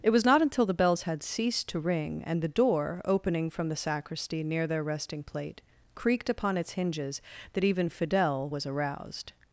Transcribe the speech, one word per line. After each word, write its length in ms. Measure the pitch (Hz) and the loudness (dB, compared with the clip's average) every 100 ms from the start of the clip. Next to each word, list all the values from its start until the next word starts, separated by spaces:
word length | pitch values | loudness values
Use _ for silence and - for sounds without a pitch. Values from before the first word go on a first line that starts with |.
It 60 | 226 | 6
was 160 | 226 | 6
not 160 | 240 294 | 6 6
until 240 | 311 - | 4 2
the 80 | 208 | 2
bells 300 | 180 180 175 | 4 4 4
had 180 | - 156 | -2 -4
ceased 480 | - - 233 - - | -4 -2 -2 -2 -4
to 100 | 165 | -4
ring, 440 | 160 170 151 156 | 0 0 -2 -6
and 160 | - 165 | -2 -2
the 60 | 160 | 0
door, 540 | 180 254 160 147 175 | 4 4 4 0 -4
opening 440 | - 196 190 170 160 | 0 2 2 0 -2
from 200 | - 165 | -2 -2
the 60 | |
sacristy 680 | 156 - 147 - 160 - 160 | -2 -2 -4 -6 -8 -6 -4
near 220 | 156 165 | -2 0
their 180 | 160 160 | 0 0
resting 400 | 151 151 - 151 | -2 -4 -6 -8
plate, 380 | 147 147 147 - _ _ _ | -8 -8 -8 -12 _ _ _
creaked 360 | - 233 247 - | -2 2 2 0
upon 280 | 226 202 190 | -2 0 0
its 140 | 170 | -2
hinges, 500 | - 180 151 139 139 - - - | -2 -2 -2 -6 -8 -12 -18 -8
that 100 | - | 0
even 260 | 196 185 170 | 2 2 -2
Fidel 600 | - 160 190 165 135 143 | -2 0 2 2 0 -2
was 180 | 147 | -4
aroused. 680 | 143 139 143 143 - - - _ _ | -4 -2 -2 -4 -10 -12 -14 _ _